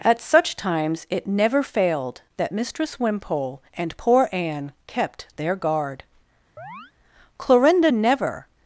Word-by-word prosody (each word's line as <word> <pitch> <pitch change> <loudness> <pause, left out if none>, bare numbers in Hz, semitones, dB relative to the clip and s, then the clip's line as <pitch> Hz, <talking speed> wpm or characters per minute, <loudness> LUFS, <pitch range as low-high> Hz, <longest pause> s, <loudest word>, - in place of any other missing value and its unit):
At 230 +1 +4
such 320 +7 +4
times 160 -3 -3
it 185 +1 -3
never 215 +8 +2
failed 170 - -1 0.2
that - - -3
Mistress 260 +7 -5
Wimpole 155 - -3
and 170 -2 -7
poor 250 +3 +4
Anne 155 -6 -5
kept - - -6
their 165 +5 -2
guard. 155 -6 -3 1.3
Clorinda 310 +6 +5
never 245 +1 +1
195 Hz, 120 wpm, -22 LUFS, 155-245 Hz, 1.3 s, Clorinda